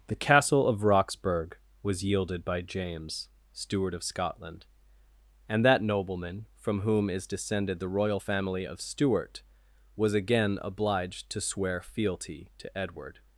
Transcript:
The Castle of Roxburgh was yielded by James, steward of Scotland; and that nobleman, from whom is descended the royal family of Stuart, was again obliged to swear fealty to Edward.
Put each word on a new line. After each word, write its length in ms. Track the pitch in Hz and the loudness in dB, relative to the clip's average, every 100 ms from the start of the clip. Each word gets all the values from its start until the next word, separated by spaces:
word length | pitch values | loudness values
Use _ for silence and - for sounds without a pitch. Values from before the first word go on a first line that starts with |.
| - | -8
The 80 | |
Castle 520 | 107 - 143 - 139 127 | -6 6 6 8 4 4
of 160 | 104 | 4
Roxburgh 720 | 104 98 98 - 98 87 85 - _ _ | 6 6 4 -2 -2 -2 -4 -12 _ _
was 200 | 101 90 | -4 -2
yielded 400 | 98 98 90 90 | 0 0 0 -4
by 160 | 87 87 | -2 -4
James, 680 | 90 95 90 82 80 - - _ _ | -4 -6 -6 -8 -8 -10 -12 _ _
steward 400 | - - 98 95 | -16 -4 -2 -2
of 100 | 87 | -4
Scotland; 640 | - - 90 - 82 85 - - - - - - _ _ - | -8 -4 -4 -4 -12 -14 -20 -20 -20 -20 -20 -20 _ _ -2
and 160 | 110 | 4
that 180 | 123 127 | 6 6
nobleman, 680 | 107 101 92 90 87 98 110 - | 4 0 0 -6 -6 -10 -14 -8
from 240 | - 104 | -2 0
whom 280 | 107 107 101 | 2 2 2
is 160 | 90 | -2
descended 540 | - 98 - 104 98 92 | -6 -8 -2 -2 -2 -4
the 80 | 92 | -2
royal 320 | 98 104 98 | 0 0 0
family 480 | - 98 98 92 | -2 -2 -2 -4
of 160 | 82 - | -6 -10
Stuart, 640 | - - 143 104 - - - _ _ _ _ | -12 0 2 2 -2 -16 -20 _ _ _ _
was 200 | - 107 | -2 0
again 420 | 104 92 117 104 98 | 2 2 2 2 -2
obliged 680 | 101 95 104 95 92 - - | -6 -4 -2 0 -4 -10 -10
to 120 | 104 | -8
swear 380 | - - 95 90 | -6 -4 -2 -4
fealty 720 | - - 104 87 - 76 90 - | -8 -4 -4 -4 -10 -14 -16 -16
to 180 | - | -12
Edward. 440 | 98 92 82 67 - _ | -8 -8 -8 -16 -18 _